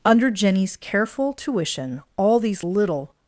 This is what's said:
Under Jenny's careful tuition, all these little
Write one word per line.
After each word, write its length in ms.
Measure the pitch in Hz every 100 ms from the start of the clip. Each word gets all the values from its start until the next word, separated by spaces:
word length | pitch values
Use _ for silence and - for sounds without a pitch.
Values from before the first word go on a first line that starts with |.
Under 280 | 220 226 262
Jenny's 460 | 196 202 190 190 -
careful 540 | - 202 233 - 269
tuition, 680 | 269 - 226 156 - 131 127 - -
all 220 | 196 233
these 260 | 226 190
little 480 | 175 196 202 147 139 _